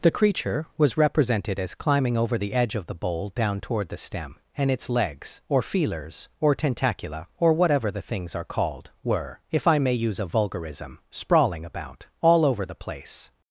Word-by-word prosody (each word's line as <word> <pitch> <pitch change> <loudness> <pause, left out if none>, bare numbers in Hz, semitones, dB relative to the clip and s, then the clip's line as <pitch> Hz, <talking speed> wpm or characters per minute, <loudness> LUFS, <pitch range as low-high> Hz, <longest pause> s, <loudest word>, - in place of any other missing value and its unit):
The 170 - +7
creature 195 -6 +1
was 150 -3 +4
represented 120 -10 +3
as 95 -2 -2
climbing 140 -5 +2
over 115 +1 +1
the 100 +1 -3
edge 120 -4 +2
of 105 -6 -4
the - - -6
bowl 85 +3 -3
down 105 -4 0
toward 100 -2 -3
the - - -7
stem, - - -5 0.2
and 140 -1 +2
its 130 -1 -1
legs, 105 - -1
or - - +3
feelers, - - -3
or 150 -2 +4
tentacula, 120 - -2
or 165 -1 +5
whatever 150 - +3
the 105 - -6
things 90 -4 -5
are - - -5
called, - - -3
were, - - -2
if 155 +2 0
I 160 -2 +7
may 130 -3 +2
use 115 -4 -1
a 105 - -1
vulgarism, 90 -5 -3
sprawling 85 -1 +3
about' 85 - -10
all 165 -1 +6
over 120 -9 +1
the - - -10
place." - - -7
115 Hz, 185 wpm, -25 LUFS, 100-145 Hz, 0.2 s, The